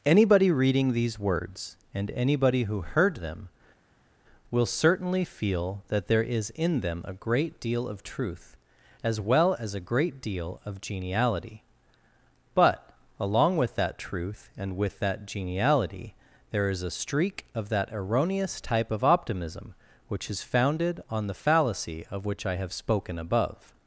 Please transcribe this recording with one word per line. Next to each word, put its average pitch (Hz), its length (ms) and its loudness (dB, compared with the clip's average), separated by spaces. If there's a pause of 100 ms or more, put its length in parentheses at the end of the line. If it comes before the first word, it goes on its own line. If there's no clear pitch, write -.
Anybody 190 440 8
reading 131 440 4
these 117 260 0
words, 95 560 -2 (180)
and 101 220 -2
anybody 127 480 2
who 104 180 -2
heard 165 360 0
them, 87 320 -8 (1000)
will 120 160 2
certainly 180 580 2
feel 95 640 -4
that 104 200 -2
there 113 140 4
is 113 280 -4
in 160 300 -2
them 85 260 -4
a 92 80 -8
great 123 440 -2
deal 117 300 -4
of 104 140 -10
truth, - 520 -8 (480)
as 113 160 -2
well 139 400 2
as 107 140 -6
a 101 80 -6
great 135 400 -2
deal 90 460 -4
of 98 160 -8
geniality. 101 800 -2 (920)
But 170 280 4 (360)
along 120 380 4
with 127 200 0
that 90 200 0
truth 95 580 -6
and 95 220 -6
with 101 220 -2
that 101 280 -4
geniality 95 840 -2 (380)
there 101 180 0
is 90 140 -2
a 87 80 -4
streak - 640 -4
of 107 160 -4
that 101 220 0
erroneous 147 680 -2
type 113 300 -2
of 113 140 -2
optimism 98 680 0 (340)
which - 200 -6
is 101 140 -6
founded 160 680 0
on 107 200 -2
the 98 60 -4
fallacy 117 760 0
of 95 160 -6
which 104 180 -4
I 92 120 0
have 92 180 -4
spoken 95 420 -2
above. 90 580 -2 (120)